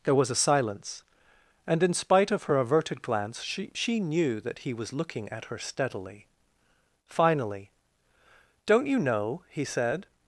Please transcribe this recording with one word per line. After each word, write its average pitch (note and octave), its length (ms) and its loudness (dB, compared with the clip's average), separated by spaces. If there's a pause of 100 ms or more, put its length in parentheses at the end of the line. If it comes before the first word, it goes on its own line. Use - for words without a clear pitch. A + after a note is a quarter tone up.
There C#3+ 120 4
was C3 160 4
a A#2+ 40 -4
silence, A#2 680 0 (640)
and E3 160 2
in F3+ 100 2
spite F#3+ 380 4
of G3+ 120 -2
her D3 140 2
averted C3+ 460 0
glance A2 400 -4
she - 340 -8
she A#3 240 -2
knew D#3 420 0
that - 180 -6
he C3 140 -6
was A2+ 200 -6
looking C3 360 -6
at A2 160 -10
her A2+ 140 -10
steadily. G#2 680 -6 (800)
Finally, B2 640 2 (920)
"Don't A3 220 4
you C4+ 120 2
know?" A#2+ 500 0
he C#3+ 160 -4
said. C3+ 420 -2 (200)